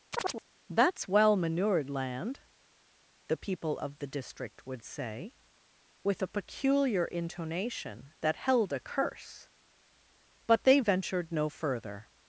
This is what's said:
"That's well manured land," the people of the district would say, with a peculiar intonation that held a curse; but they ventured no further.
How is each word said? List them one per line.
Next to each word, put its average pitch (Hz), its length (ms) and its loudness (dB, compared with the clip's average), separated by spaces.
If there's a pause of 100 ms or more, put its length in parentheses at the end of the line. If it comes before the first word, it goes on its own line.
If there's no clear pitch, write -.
(680)
"That's 233 380 2
well 208 300 6
manured 170 520 2
land," 135 520 -4 (880)
the 156 80 2
people 165 420 -4
of 143 200 -8
the 147 80 -6
district - 600 -8
would 131 160 -8
say, 127 540 -8 (680)
with 196 200 0
a - 120 -4
peculiar 262 720 2
intonation 165 1160 -6
that 156 140 2
held 233 380 2
a 131 80 -2
curse; - 680 -6 (1000)
but 226 160 4
they 269 160 8
ventured 185 520 0
no 156 200 0
further. 113 580 -4 (200)